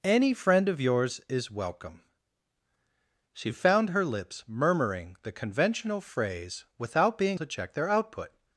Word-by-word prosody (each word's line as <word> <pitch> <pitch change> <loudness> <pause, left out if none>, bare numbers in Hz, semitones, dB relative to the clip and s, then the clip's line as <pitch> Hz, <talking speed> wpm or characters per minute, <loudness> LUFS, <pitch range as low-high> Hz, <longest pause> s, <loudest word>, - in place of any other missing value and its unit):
"Any 240 +7 +5
friend 190 -4 +4
of 175 -7 -3
yours 125 -1 +1
is 125 -3 -3
welcome!" 100 -4 -9 1.3
She 110 - -5
found 200 - +4
her 195 +1 +1
lips 100 - -6
murmuring 110 - 0
the 110 - -8
conventional 205 - -1
phrase 90 - -6
without 210 - +2
being 195 -2 0
to 160 -4 -6
check 150 - -7
their 155 +4 -2
output. 220 +1 -1
155 Hz, 140 wpm, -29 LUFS, -, 1.3 s, Any